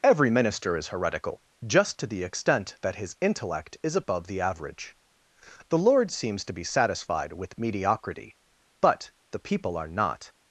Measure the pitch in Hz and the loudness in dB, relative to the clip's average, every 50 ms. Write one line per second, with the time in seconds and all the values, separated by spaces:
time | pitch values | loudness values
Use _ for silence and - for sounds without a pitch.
0 | - 269 233 151 143 120 113 127 120 107 101 - - 92 85 80 76 - 90 90 | 8 6 6 8 6 6 6 4 4 2 0 0 -2 -2 -2 -2 -4 -6 -4 -2
1 | 90 82 82 - - 87 - - _ _ _ _ - 110 147 180 202 - - - | -2 0 -2 -2 -6 -6 -8 -8 _ _ _ _ -6 4 4 4 4 4 -4 -8
2 | - 110 110 92 90 87 - - - - 147 117 95 - - _ - 95 90 - | -8 -6 -4 -4 -6 -6 -6 -2 2 2 2 2 0 -6 -12 _ -4 -4 -4 -4
3 | 104 87 - _ 175 202 208 - - 92 80 76 76 - - - - 160 156 190 | -10 -10 -4 _ 0 0 0 -2 -4 -4 -4 -6 -6 -10 -12 -6 -6 -2 -2 -2
4 | - - 95 87 85 90 98 92 90 95 92 80 76 73 - - - - - _ | -2 -2 -4 -4 -4 -6 -4 -2 -2 -2 -2 -4 -8 -12 -10 -12 -16 -16 -18 _
5 | _ _ _ _ _ _ _ _ - - - - - _ 165 165 180 233 277 269 | _ _ _ _ _ _ _ _ -20 -20 -20 -20 -4 _ 0 4 6 6 6 6
6 | 240 185 - - - 113 101 98 - - 95 - - - - 139 117 107 90 - | 4 0 -4 -4 -4 -4 -4 -4 -6 -8 -10 -8 -8 -2 2 2 2 2 0 -4
7 | - - 85 78 71 76 82 87 95 - - - 113 113 101 98 92 98 110 - | -4 -4 -4 -4 -4 -6 -8 -10 -10 -10 -8 -6 -4 -4 -2 0 2 2 0 0
8 | - 98 85 - 107 110 _ _ _ _ _ _ _ _ _ _ - 175 - - | -2 -10 -10 -10 -14 -18 _ _ _ _ _ _ _ _ _ _ 4 4 4 2
9 | - - _ _ _ _ - - _ - 196 202 - 92 87 82 78 80 82 101 | -6 -18 _ _ _ _ -10 -10 _ -4 -4 -2 -2 -4 -4 -4 -6 -4 -2 0
10 | 107 82 58 - - - _ _ _ _ | 0 0 -2 -6 -14 -20 _ _ _ _